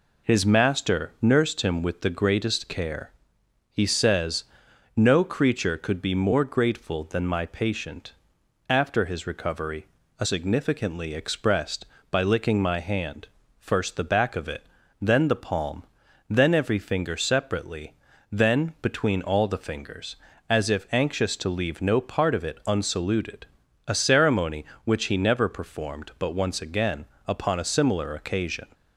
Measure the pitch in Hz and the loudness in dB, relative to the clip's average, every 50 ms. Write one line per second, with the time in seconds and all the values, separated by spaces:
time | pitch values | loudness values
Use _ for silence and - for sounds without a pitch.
0 | _ _ _ _ _ - 117 104 95 101 104 110 120 135 131 - - - 98 78 | _ _ _ _ _ 2 2 4 4 4 6 6 6 4 2 0 0 0 0 0
1 | 82 - - _ 113 113 131 147 160 151 - - - 98 87 85 82 87 82 - | -2 -8 -4 _ 4 4 6 6 4 2 -4 -2 0 0 0 0 -2 -4 -4 -2
2 | - 95 85 - 104 98 98 104 104 113 - - - - - - 87 78 76 64 | -4 -4 0 2 2 2 2 2 0 -2 -4 -4 -6 -8 -6 -6 -6 -6 -6 -8
3 | 62 - _ _ _ _ _ _ _ _ _ _ _ _ _ - 104 95 - - | -12 -14 _ _ _ _ _ _ _ _ _ _ _ _ _ 0 0 0 2 2
4 | - 113 101 87 82 82 80 - - _ - - _ _ _ _ _ _ _ 113 | 2 2 2 2 0 -2 -6 -8 -8 _ -20 -20 _ _ _ _ _ _ _ 4
5 | 110 120 135 165 180 - - - 147 131 117 - - 92 82 80 - - 98 90 | 6 6 6 4 2 0 0 2 2 2 2 2 -2 -2 -2 -2 -2 -4 -4 -2
6 | 85 95 92 92 95 101 120 139 143 131 - 127 120 120 110 - - - 85 78 | -2 -2 0 2 2 2 2 2 0 0 0 0 2 2 0 -4 -6 -6 -6 -6
7 | 78 - - 90 90 90 87 85 85 - - - 117 113 107 - - 80 80 85 | -6 -6 -4 -2 -2 0 -2 -2 -4 -6 -4 -4 -2 -2 -2 -4 -8 -10 -12 -14
8 | _ - _ _ _ _ _ _ _ _ _ _ _ - 127 135 139 - - 117 | _ -20 _ _ _ _ _ _ _ _ _ _ _ 0 2 2 2 2 0 0
9 | 95 85 90 82 - 87 80 - - 87 82 - 80 78 78 78 - _ _ _ | 0 0 -4 -6 -6 -8 -8 -4 -4 -4 -4 -4 -6 -6 -6 -10 -12 _ _ _
10 | _ _ _ - 107 - 101 85 82 95 107 139 - - 147 - 113 92 82 85 | _ _ _ -6 -4 -2 -2 -2 0 0 0 0 0 -2 -4 -2 -4 -6 -4 -6
11 | 85 78 76 80 - - - - - 110 101 82 73 - - - - _ - - | -8 -6 -8 -8 -8 -8 -10 -2 0 2 2 2 0 -6 -10 -12 -12 _ -20 -20
12 | _ _ - 92 95 98 110 113 - 123 107 104 98 90 87 85 80 92 104 95 | _ _ -2 0 2 2 2 2 2 2 2 2 2 0 -2 -2 -4 -4 -4 -4
13 | 87 76 73 - - _ _ _ _ _ _ _ _ - 110 92 92 - - - | -4 -6 -10 -12 -18 _ _ _ _ _ _ _ _ 0 0 0 0 -2 -6 -8
14 | 87 82 98 104 120 123 - 90 76 - - - _ _ _ _ _ _ _ _ | -2 2 2 2 2 0 -2 -6 -6 -6 -10 -12 _ _ _ _ _ _ _ _
15 | 98 101 117 135 156 151 - - - - 98 82 76 71 73 78 - _ _ _ | 2 2 4 4 4 2 0 -2 -2 -4 -4 -4 -4 -4 -8 -10 -16 _ _ _
16 | _ _ _ _ _ _ 107 120 135 156 170 160 139 - 110 101 - - 101 92 | _ _ _ _ _ _ 4 4 4 6 4 2 2 0 -2 -2 0 -2 -2 -2
17 | 87 85 82 - - - 127 135 135 - - 85 - - 82 78 76 - _ _ | -2 -4 -4 -4 0 0 0 0 0 -2 -6 -6 -6 -10 -12 -12 -12 -14 _ _
18 | _ _ _ _ _ _ 104 104 110 110 120 139 160 160 - _ - 110 - - | _ _ _ _ _ _ 0 2 4 4 4 2 0 -2 -6 _ -6 -6 -4 0
19 | - 107 98 92 - 87 95 101 110 98 95 90 - - 78 71 71 - - - | 0 0 0 0 0 0 2 2 2 2 -2 -6 -6 -10 -10 -10 -12 -14 -16 -16
20 | - - - _ - - - _ _ _ 113 110 104 107 107 95 - _ - 123 | -16 -16 -16 _ -20 -20 -20 _ _ _ 2 2 4 2 0 0 0 _ 0 0
21 | 139 147 - - 117 98 - - - 95 90 90 90 82 80 - 98 95 107 127 | 0 0 0 -2 -2 -2 -2 -4 -4 -4 -2 -2 -2 -4 -4 -2 0 2 2 2
22 | - - - - 156 165 131 95 82 78 73 - _ - 104 101 98 - - 95 | 0 -2 -2 0 0 2 0 -2 -4 -6 -10 -6 _ -2 0 0 0 -2 -4 -2
23 | 87 92 113 110 101 - - - - - _ _ _ _ _ _ _ - 107 - | -2 0 0 -2 -2 -6 -12 -18 -20 -20 _ _ _ _ _ _ _ -4 -4 -2
24 | - - 131 139 160 156 127 101 85 80 78 76 - - - - _ 113 113 107 | 2 4 4 6 6 4 4 2 0 -2 -4 -6 -10 -14 -20 -8 _ 0 0 0
25 | - - 104 92 95 107 120 123 117 92 - - 87 - - - 78 73 71 73 | 0 -2 0 2 4 2 4 4 2 -2 -2 -8 -12 -10 -10 -10 -8 -8 -8 -10
26 | 78 - - _ 92 82 85 92 95 92 87 - - 80 80 101 113 107 80 71 | -14 -16 -8 _ -4 -4 0 0 0 0 -2 -6 -10 -4 -2 -2 -2 -2 -2 -6
27 | 73 _ _ _ _ - 101 - - 104 92 87 82 - - - 147 135 98 82 | -10 _ _ _ _ -6 -6 -2 -2 -2 -2 -2 -2 -2 0 2 2 2 2 0
28 | 73 73 76 76 _ - - 95 90 82 - - - _ _ _ _ _ _ | -2 -6 -8 -10 _ -4 -4 -2 -2 -4 -6 -10 -12 _ _ _ _ _ _